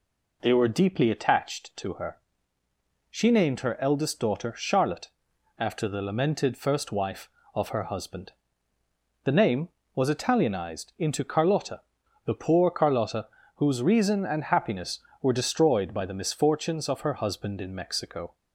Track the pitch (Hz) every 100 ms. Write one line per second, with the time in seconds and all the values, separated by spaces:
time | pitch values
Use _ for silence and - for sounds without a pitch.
0 | _ _ _ _ 123 123 120 110 185 -
1 | 117 104 - 135 - - - - 101 82
2 | 82 - _ _ _ _ _ _ _ _
3 | _ - 220 233 160 123 127 - 135 143
4 | 156 - 113 98 120 - - 196 139 87
5 | - _ _ _ _ _ 110 - 107 101
6 | 98 107 143 151 143 - 143 143 - 101
7 | 98 95 - _ _ 113 101 113 95 95
8 | - 92 92 _ _ _ _ _ _ _
9 | _ _ - 151 202 127 170 _ _ -
10 | 131 151 - 247 135 92 85 80 - -
11 | 156 - - - 165 196 - 104 _ _
12 | _ _ - 120 - 165 180 175 151 127
13 | 107 113 - _ _ _ 147 123 139 226
14 | 196 208 180 156 147 175 - 95 87 -
15 | _ _ 135 120 - - 160 113 92 101
16 | 95 95 95 - 151 151 - 160 143 135
17 | 151 127 107 - 104 98 95 95 - -
18 | - - 85 _ _